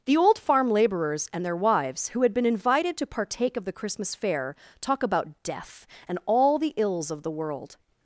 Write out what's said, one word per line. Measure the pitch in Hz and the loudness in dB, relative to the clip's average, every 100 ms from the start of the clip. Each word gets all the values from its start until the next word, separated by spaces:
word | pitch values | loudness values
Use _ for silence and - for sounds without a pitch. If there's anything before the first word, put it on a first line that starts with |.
The | - 302 | 2 4
old | 370 427 | 6 4
farm | - 269 254 | 4 2 4
laborers | 208 226 185 151 151 - | 4 4 2 -2 -2 -6
and | 160 | -6
their | 175 | -4
wives, | 170 214 196 135 131 - | 0 2 2 0 -6 -6
who | 240 | 0
had | 247 | 2
been | 247 | 2
invited | 240 220 247 269 349 330 | 0 2 2 0 0 -4
to | |
partake | 285 - 202 - 247 | -6 -6 -6 -2 -2
of | 233 | -2
the | 190 | -8
Christmas | - 208 - 190 | -8 -8 -8 -8
fare, | - 208 151 131 147 - _ | -4 -2 -2 -4 -8 -20 _
talk | - 269 | -4 -2
about | 226 180 156 - | 0 0 -2 -10
death | - 147 - - - - - | -10 -10 -12 -20 -20 -20 -10
and | 180 | -8
all | - 233 269 294 | 0 4 4 2
the | 311 | -2
ills | - 208 175 151 | 0 -2 -2 -4
of | 151 | -6
the | 160 | -6
world. | 156 156 139 - - _ _ | -4 -6 -6 -10 -20 _ _